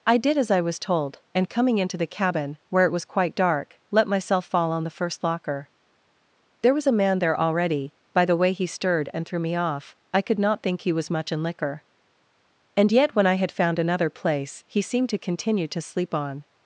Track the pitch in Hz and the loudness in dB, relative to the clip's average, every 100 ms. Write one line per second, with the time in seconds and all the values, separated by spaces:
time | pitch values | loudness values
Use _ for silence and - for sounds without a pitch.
0 | - 233 269 302 226 185 170 170 - 170 | 2 2 2 0 2 2 0 -4 -2 -2
1 | 139 - _ 185 185 233 254 220 185 170 | -2 -8 _ -2 -2 0 2 2 -2 -2
2 | 170 - 185 160 143 151 _ 185 180 170 | -6 0 -2 0 -4 -8 _ 2 2 0
3 | - - 175 - 185 147 - - _ 214 | -4 -2 -2 2 2 2 -4 -18 _ 0
4 | 208 196 - 190 - 180 165 165 160 - | 2 -2 0 -2 0 -2 0 -2 -4 -6
5 | 175 - 170 165 - 139 143 _ _ _ | -6 -4 -4 -4 -4 -6 -8 _ _ _
6 | _ _ _ _ _ _ 240 285 285 220 | _ _ _ _ _ _ 2 2 2 2
7 | 196 190 170 156 160 165 175 147 139 _ | 2 2 2 2 0 0 0 -2 -4 _
8 | _ 185 175 170 185 190 180 - 190 170 | _ 0 2 2 2 0 -4 -2 -2 0
9 | 143 165 165 175 165 170 170 143 - _ | -2 -6 -6 -4 -4 -2 -4 -4 -10 _
10 | _ 190 - 208 202 214 180 180 185 160 | _ -4 0 0 0 0 -4 -2 -2 -2
11 | 156 165 160 156 165 170 147 147 _ _ | -2 -6 -4 -4 -4 -4 -6 -6 _ _
12 | _ _ _ _ _ _ _ - 208 226 | _ _ _ _ _ _ _ 2 4 4
13 | 302 214 190 185 185 - 170 170 165 175 | 4 2 2 2 0 0 0 2 0 0
14 | 165 - 175 147 139 - _ 208 - 240 | -2 -2 -2 -2 -4 -12 _ -4 0 -2
15 | 254 208 - 175 220 214 156 170 - - | 0 -2 -4 -4 -2 0 -2 -6 -6 -4
16 | 180 156 143 139 - _ | -2 -4 -4 -8 -14 _